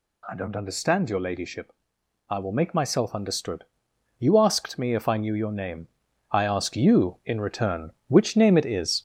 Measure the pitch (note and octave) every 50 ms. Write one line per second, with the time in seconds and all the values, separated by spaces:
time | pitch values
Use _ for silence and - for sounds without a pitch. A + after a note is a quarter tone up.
0 | _ _ _ _ - - - F#2 G2 A2 G2+ G#2 G2+ F#2+ F#2 - - D#3 E3+ G3+
1 | F#3 A2+ G#2 F#2 F#2 F2+ F2+ F2 F2 - - F2 E2+ _ _ _ _ _ _ _
2 | _ _ _ _ _ _ G2+ G2 F#2+ F#2+ G2+ C3 F3 - - E3 C#3 - - C3+
3 | A#2 - - G#2+ G2+ F#2+ - - - - E2+ D#2+ - _ _ _ _ _ _ _
4 | _ _ _ _ B2 C3+ G3+ G#3+ A3 G3 - - - - - - B2+ B2 A#2 A2
5 | - - A2+ A2 G#2+ A2 G#2+ G#2+ A2 G#2+ G#2 G2+ F#2+ F2+ E2 E2 E2 _ _ _
6 | _ _ _ _ _ _ - G2+ G#2 G2+ G2+ G2 - - - G#2 B2 G3+ A#3+ E3+
7 | G2+ F2+ - _ _ - A#2 G#2+ G#2 G2 - - A#2+ G2+ F2 D#2+ D#2+ D#2+ _ _
8 | _ _ B2+ F#3 A3 - - G#3+ A3 G#3+ F#3 D#3+ D3 B2+ A2 F#2 E2 - - -